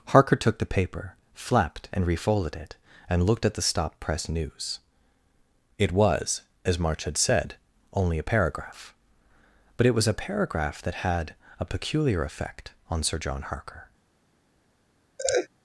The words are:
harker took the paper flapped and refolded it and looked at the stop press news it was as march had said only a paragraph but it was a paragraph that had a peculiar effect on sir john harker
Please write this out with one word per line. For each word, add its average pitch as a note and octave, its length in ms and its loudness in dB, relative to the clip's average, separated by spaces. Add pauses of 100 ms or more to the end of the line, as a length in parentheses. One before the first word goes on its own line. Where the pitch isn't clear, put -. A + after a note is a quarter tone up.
harker C3+ 280 8
took - 240 0
the G2+ 60 -2
paper - 500 -4 (180)
flapped - 600 0
and F#2 120 0
refolded F2 500 0
it - 200 -14 (340)
and F2 160 4
looked A2 200 2
at G#2+ 80 2
the - 80 -6
stop - 380 -2
press - 280 -4
news - 520 -6 (960)
it F#2+ 140 2
was F#2 500 2 (240)
as F2 140 2
march D#2+ 260 0
had D2+ 120 -4
said - 380 0 (380)
only F2 240 2
a D2+ 60 -4
paragraph - 680 -2 (840)
but A#2 80 4
it A#2+ 100 4
was A2 120 2
a G#2+ 60 2
paragraph D3+ 680 -4
that F2+ 120 -4
had E2+ 400 -2 (240)
a F#2 60 -4
peculiar G#2+ 580 -2
effect - 480 -10 (180)
on E2 140 -2
sir - 140 -2
john C#2 260 -6
harker - 440 -12 (1800)